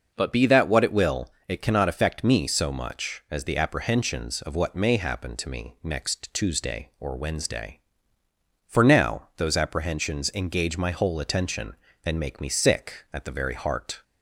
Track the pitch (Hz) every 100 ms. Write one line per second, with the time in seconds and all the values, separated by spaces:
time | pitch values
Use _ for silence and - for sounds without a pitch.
0 | _ - 98 120 127 131 90 110 - 104
1 | 85 65 60 _ - 90 - 107 92 -
2 | 101 - 113 127 69 - 76 67 60 -
3 | - - _ 76 - 71 78 71 - 120
4 | - 65 57 - - 78 - 85 107 117
5 | 82 58 62 57 - 62 58 _ 80 69
6 | - - - - 98 76 64 55 - _
7 | 69 64 76 78 - 57 53 - _ _
8 | _ _ _ _ _ _ _ - 120 147
9 | 62 55 - - 80 82 78 82 82 78
10 | - 73 71 101 92 90 85 85 90 87
11 | 101 80 73 95 90 - 55 - _ _
12 | 85 80 71 - 71 - 135 - - -
13 | _ 71 - 67 65 62 73 60 - -
14 | _ _